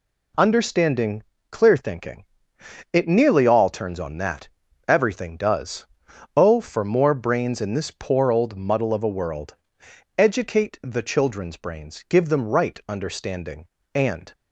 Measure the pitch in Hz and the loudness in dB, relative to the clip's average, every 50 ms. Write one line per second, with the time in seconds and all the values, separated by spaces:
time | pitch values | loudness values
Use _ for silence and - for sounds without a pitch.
0 | _ _ _ _ _ _ _ - 175 220 220 233 220 - - 175 170 156 135 117 | _ _ _ _ _ _ _ 2 2 4 4 2 0 0 0 0 2 2 2 0
1 | 117 107 104 107 - _ _ _ _ _ - - 233 226 185 131 - - 85 85 | -2 -2 -4 -6 -10 _ _ _ _ _ 0 4 6 6 6 4 0 -8 -10 -8
2 | - - - - - _ _ _ _ _ _ _ - - - - - _ - 170 | -12 -14 -14 -16 -20 _ _ _ _ _ _ _ -20 -20 -20 -20 -12 _ 0 0
3 | 175 165 170 220 285 302 214 147 127 117 120 117 101 92 - - 104 92 87 85 | 2 4 4 4 4 6 4 4 6 6 6 4 4 2 -2 -6 -10 -8 -8 -8
4 | 80 71 76 82 95 92 73 - - - _ _ _ _ _ _ _ - 147 165 | -8 -10 -8 -6 -6 -6 -6 -8 -14 -20 _ _ _ _ _ _ _ 0 2 2
5 | 135 110 95 - 95 85 82 80 98 104 104 76 67 - - - - _ _ _ | 2 -2 -4 -6 -10 -12 -8 -2 0 0 0 -2 -4 -10 -14 -16 -16 _ _ _
6 | _ _ - - - _ _ 147 175 208 233 240 - - - 113 101 101 110 127 | _ _ -20 -20 -20 _ _ 4 6 6 4 2 0 -4 -6 -4 -4 -2 0 2
7 | 139 147 147 127 107 120 120 120 123 123 120 - 113 98 110 151 160 - _ _ | 2 2 0 0 -2 -2 -2 0 -2 -4 -4 -4 -4 -4 -4 -4 -6 -8 _ _
8 | - - 135 131 135 127 113 117 120 113 107 95 98 98 107 110 113 110 110 104 | -4 -2 0 2 2 2 2 0 -2 -2 -6 -8 -2 -2 -2 0 0 -2 -2 -2
9 | 110 110 98 95 90 82 78 73 76 - _ _ _ _ _ _ - - - - | -2 -4 -4 -4 -4 -4 -6 -8 -10 -14 _ _ _ _ _ _ -20 -20 -20 -20
10 | _ _ _ - 202 220 - 254 226 - - 214 214 - - _ - 131 110 120 | _ _ _ 2 2 2 2 -2 -6 0 0 -2 -2 -2 -8 _ -12 -6 -6 -4
11 | 107 - - 147 139 135 101 101 92 85 82 - - 90 82 78 76 78 - - | -4 0 0 0 0 0 -2 -6 -10 -10 -12 -10 -12 -12 -10 -10 -14 -16 -18 -20
12 | - _ - 180 175 147 151 143 117 104 113 165 175 110 - - _ - 104 101 | -6 _ 2 2 4 4 0 -2 0 0 0 0 0 0 -6 -12 _ -8 -8 -6
13 | 98 90 - - - 101 92 90 85 85 71 76 82 _ _ _ _ _ _ 143 | -6 -6 -8 -8 -8 -8 -8 -6 -8 -10 -12 -14 -18 _ _ _ _ _ _ -2
14 | 135 123 87 80 - - _ _ _ _ | -2 -2 -4 -8 -14 -20 _ _ _ _